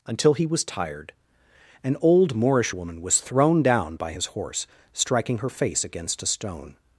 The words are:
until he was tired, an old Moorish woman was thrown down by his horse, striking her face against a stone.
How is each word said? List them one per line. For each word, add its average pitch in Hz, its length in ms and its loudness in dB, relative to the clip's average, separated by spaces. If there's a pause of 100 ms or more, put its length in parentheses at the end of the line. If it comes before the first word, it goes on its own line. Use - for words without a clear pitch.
until 147 280 4
he 165 120 0
was 156 180 -2
tired, 76 500 -8 (720)
an 131 180 -2
old 170 340 6
Moorish 120 400 2
woman 85 280 -10
was 90 180 0
thrown 151 420 4
down 107 340 2
by 82 160 -6
his 90 140 -8
horse, 80 400 -8 (260)
striking 120 460 0
her 123 120 -4
face - 340 -2
against 85 380 -8
a - 40 -8
stone. 71 500 -6 (220)